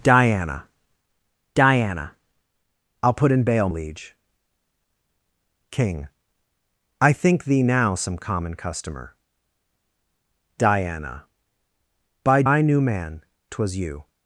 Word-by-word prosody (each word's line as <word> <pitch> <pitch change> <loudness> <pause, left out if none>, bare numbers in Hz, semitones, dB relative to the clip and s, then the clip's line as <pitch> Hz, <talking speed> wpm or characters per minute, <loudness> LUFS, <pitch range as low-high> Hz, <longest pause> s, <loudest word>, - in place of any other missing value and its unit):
DIANA 110 - +4 0.9
diana. 115 - +3 0.9
I'll 125 0 +3
put 145 +3 +2
in 130 -1 +3
bail, 115 -5 +1
liege. 80 -3 -9 1.6
KING. 85 - -3 0.9
I 145 +1 +7
think 180 +4 +1
thee 135 -2 +2
now 125 -6 +2
some 90 -1 -5
common 85 -5 -6
customer. 70 -5 -10 1.4
DIANA. 85 -8 -1 1.0
By 135 +1 +5
I 140 +3 +4
knew 145 -2 +3
man, 85 -11 -4 0.3
'twas 100 -4 -5
you. 80 -5 -9
105 Hz, 95 wpm, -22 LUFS, 85-130 Hz, 1.6 s, I